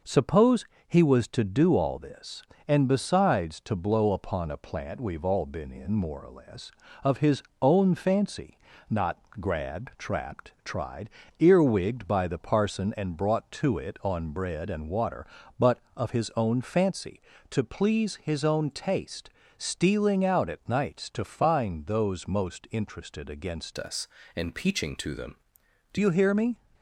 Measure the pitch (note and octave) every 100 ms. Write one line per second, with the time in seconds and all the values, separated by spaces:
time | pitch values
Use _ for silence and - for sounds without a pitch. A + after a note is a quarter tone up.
0 | - - - F#3+ B3 A#3+ - _ _ E3+
1 | D#3 B2+ A2 - G#2 G#2+ F3 A#2 D2 C2+
2 | - - - - _ - - D3 C3 C3+
3 | - F#3 G3 A#2 E2 - - G2 F#2+ A2
4 | G#2+ F#2 - F#2+ D#2+ C#2 - D#2+ C#2+ G#2+
5 | A#2 D#2+ F2+ G2 C#2+ D#2+ C#2 B1+ F#2+ G#2+
6 | E2 C#2 B1 - - - - _ - -
7 | C#3 C3+ D3 C#3 _ _ C3+ F3+ F#3+ E3+
8 | F#3 G3 G3+ - - _ _ - - G#2+
9 | F2 - _ - F#2+ D#2+ C#2 E2 B2 -
10 | - F#2 C2 - - _ - F#2+ C2 C2+
11 | G#2+ - - _ D#3+ F#3+ C#3+ G#2 F2+ B2
12 | - G2+ F2+ E2 - A2 G#2 - F#2+ A2+
13 | F#2+ D#2+ G2 A2 _ - D3 F2 D2 -
14 | G2 F2 D#2+ D2+ F#2 D#2 F2+ D#2 D#2 G2
15 | A2 A#1 - - - - B2 A#2+ _ -
16 | A#2 A#2+ A2 - A2+ B2 - F3 F#3+ -
17 | - - _ - _ - B2+ - G3+ A3
18 | A3 - - D3 D#3 D#3 D3+ - - F#3
19 | - - - _ _ _ - - F3+ G#3
20 | G#3 F#3+ F#3 F3+ B2 - - B2 B2 -
21 | - - G2 - D#3 D#3+ A2 D#2+ D2+ A2
22 | G#2 F#2 - G2+ F#2 - - A2 G#2 -
23 | - - D2 D2 F2 D#2+ - - - -
24 | - - - - E2+ - F#3+ - D2+ C2+
25 | - B1 A#1+ - _ _ _ _ _ -
26 | G3+ E3+ G3 G3+ A#3 A#3 _ _